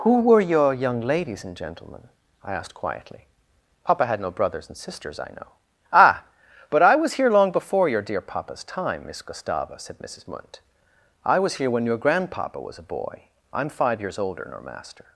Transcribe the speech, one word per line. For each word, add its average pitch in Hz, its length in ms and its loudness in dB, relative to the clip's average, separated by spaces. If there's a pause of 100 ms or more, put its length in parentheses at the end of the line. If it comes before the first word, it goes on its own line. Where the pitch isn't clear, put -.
"Who 240 200 6
were 226 200 8
your 156 320 4
young 123 280 -2
ladies 135 420 -2
and 90 120 -10
gentlemen?" - 540 -14 (340)
I 101 100 -6
asked - 280 -8
quietly. - 460 -10 (560)
"Papa 135 240 2
had 110 120 -2
no 92 120 -4
brothers 87 360 -4
and - 80 -16
sisters, - 440 -12
I - 160 -10
know." - 100 -16 (480)
"Ah! 170 300 8 (480)
but 151 100 6
I 196 140 8
was 311 180 0
here 262 160 2
long 196 220 4
before 180 360 0
your 113 140 0
dear 101 200 -4
papa's - 420 -10
time, 98 420 -6
Miss 78 160 -14
Gustava," - 580 -8
said - 220 -16
Missus - 220 -16
Munt. - 380 -16 (640)
"I 143 140 2
was 190 200 -2
here 135 120 0
when 117 160 0
your 117 120 0
grandpapa 151 600 -2
was 55 200 -14
a - 140 -14
boy. - 340 -10 (260)
I'm 147 160 -4
five 120 320 0
years 95 160 -8
older 95 320 -6
nor 64 120 -14
master." - 440 -16 (100)